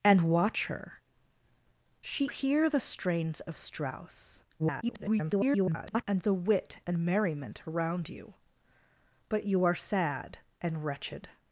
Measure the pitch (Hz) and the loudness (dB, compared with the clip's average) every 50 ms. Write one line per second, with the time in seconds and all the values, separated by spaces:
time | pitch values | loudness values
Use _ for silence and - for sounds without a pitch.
0 | - 208 202 185 165 165 165 170 180 226 - - - - - - - - - - | 8 8 8 8 8 6 4 4 4 2 0 -2 -6 -4 -6 -8 -8 -14 -18 -20
1 | _ _ _ _ _ _ _ _ _ _ _ _ _ _ _ _ _ _ _ _ | _ _ _ _ _ _ _ _ _ _ _ _ _ _ _ _ _ _ _ _
2 | - - - - 277 269 - - - 269 285 302 320 311 - 269 - - - - | -14 -10 -2 -2 -2 -2 -2 -2 0 2 4 4 4 4 2 2 0 0 -4 -2
3 | - 180 170 170 165 160 156 - - - 156 - - - - - 151 131 - - | 0 0 0 0 0 -2 -4 -6 -8 -10 -10 -10 -10 -10 -6 -4 -4 -4 -4 -8
4 | - - - - - - - - _ _ _ _ 156 156 139 127 - 233 - - | -12 -14 -14 -14 -14 -14 -14 -18 _ _ _ _ 0 0 0 0 -2 -4 -4 -4
5 | - 202 220 214 156 160 196 196 202 269 285 202 185 180 160 - - - - 220 | -2 0 0 0 2 0 0 2 2 2 2 2 2 2 0 -2 -4 -4 -4 -4
6 | - - 202 185 - 214 196 180 175 196 214 185 - - - - _ - 180 170 | -2 0 -2 0 2 0 0 0 2 2 2 2 2 -4 -18 -10 _ -4 -2 0
7 | 170 170 180 208 214 180 151 147 143 104 - - - 165 160 170 165 165 175 180 | 0 2 2 2 2 0 -2 -4 -8 -10 -12 -12 -10 -6 -2 -2 -2 0 -2 -4
8 | 165 - - - - - - _ _ _ _ _ _ _ _ _ _ _ _ _ | -6 -8 -10 -12 -14 -16 -18 _ _ _ _ _ _ _ _ _ _ _ _ _
9 | _ _ _ _ _ _ 214 208 - 208 190 180 180 175 175 - - - 214 196 | _ _ _ _ _ _ -2 -2 0 2 2 4 4 4 2 0 -2 0 0 2
10 | 175 147 139 127 - - - - _ _ _ _ - 170 160 156 151 151 139 - | 2 2 0 -4 -8 -10 -14 -18 _ _ _ _ -4 -4 -4 -2 -4 -4 -4 -6
11 | - - - - - - - _ _ _ | -8 -10 -10 -10 -14 -16 -20 _ _ _